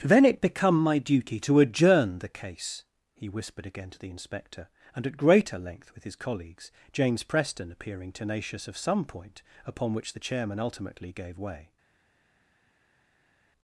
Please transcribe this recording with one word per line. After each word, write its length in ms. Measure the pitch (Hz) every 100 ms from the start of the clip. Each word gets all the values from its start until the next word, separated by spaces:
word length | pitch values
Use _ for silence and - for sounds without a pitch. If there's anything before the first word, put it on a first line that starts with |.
"Then 220 | 139 226
it 160 | 269 -
become 400 | 180 - 190 165
my 160 | 160 151
duty 420 | 131 139 - 110
to 180 | - 143
adjourn 600 | 139 104 175 180 107 90
the 100 | 104
case." 540 | - 98 85 - - _ _ _
He 160 | _ 107
whispered 360 | 104 - -
again 240 | 92 101 92
to 80 | -
the 100 | 95
inspector, 600 | 87 - 101 _ - 85 _ -
and 100 | -
at 120 | 127 -
greater 420 | 143 202 - 95
length 340 | 90 85 -
with 100 | -
his 120 | 104
colleagues, 560 | - - 104 85 82 - _ _
James 320 | - 131 117
Preston 480 | - 156 139 - 87
appearing 400 | 85 110 98 92
tenacious 560 | - 104 107 - 107 -
of 100 | -
some 280 | - 202
point 380 | 143 90 92 - _ -
upon 280 | - - 117
which 200 | 110 -
the 60 | 110
chairman 400 | - 127 113 101
ultimately 520 | 117 - 98 - 90
gave 260 | 92 87 87
way. 340 | 101 78 78 _ _ _ _ _ _ _ _ _ _ _ _ _ _ _ _ _ _ _